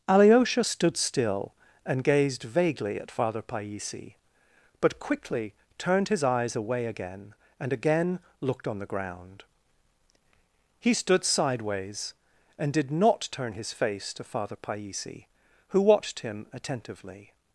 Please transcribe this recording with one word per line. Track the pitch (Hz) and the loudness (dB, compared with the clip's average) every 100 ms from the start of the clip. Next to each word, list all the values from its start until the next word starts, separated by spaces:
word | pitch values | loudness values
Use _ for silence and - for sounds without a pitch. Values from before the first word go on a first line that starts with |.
| - | 6
Alyosha | 196 208 240 240 - | 8 10 8 6 0
stood | 214 - 170 - | -2 2 0 2
still | - - 113 98 - _ _ _ - | -2 0 0 0 -4 _ _ _ -4
and | 131 | 0
gazed | 131 143 143 123 | 4 4 2 -2
vaguely | 120 139 175 131 104 104 | -2 0 0 0 -4 -4
at | - | -8
Father | - 113 110 | -2 -2 -2
Païssy, | - 113 104 104 - 101 - _ _ _ _ _ _ _ | -6 -8 -6 -8 -10 -12 -16 _ _ _ _ _ _ _
but | - - | 0 0
quickly | - 294 - 135 107 _ _ - | -4 -4 -2 -4 -4 _ _ -8
turned | 175 190 196 | 0 2 2
his | 208 | 2
eyes | 139 123 120 123 | 2 2 0 -2
away | 107 123 117 | -2 -2 -2
again | 107 90 95 104 - _ _ | -6 -8 -10 -16 -20 _ _
and | 123 | -4
again | 127 151 160 180 180 _ _ | 0 2 2 0 -4 _ _
looked | 131 123 139 | -4 -4 -6
on | 104 | -6
the | 101 | -6
ground. | 101 95 87 90 98 - _ _ _ _ _ _ _ _ _ _ _ _ _ | -6 -6 -10 -16 -20 -20 _ _ _ _ _ _ _ _ _ _ _ _ _
He | 233 | 0
stood | 226 - 185 | 0 2 2
sideways | - - 147 127 107 101 95 101 - _ _ _ _ - | 4 2 2 0 -2 -4 -6 -10 -12 _ _ _ _ -6
and | 147 | 0
did | 156 135 | 0 0
not | 156 220 - - | 4 4 4 -4
turn | - 120 | -6 -8
his | 107 107 | -8 -10
face | - 120 98 - | -2 -2 -2 -10
to | - | -12
Father | 120 120 104 107 | -8 -6 -6 -8
Païssy, | - 104 101 95 - - _ _ _ _ _ | -8 -8 -8 -10 -10 -14 _ _ _ _ _
who | 190 | 2
watched | 202 208 - - | 6 6 4 -8
him | 120 104 - | -8 -8 -12
attentively. | 123 - 123 - 95 92 95 104 _ _ | -12 -6 -6 -8 -14 -14 -18 -20 _ _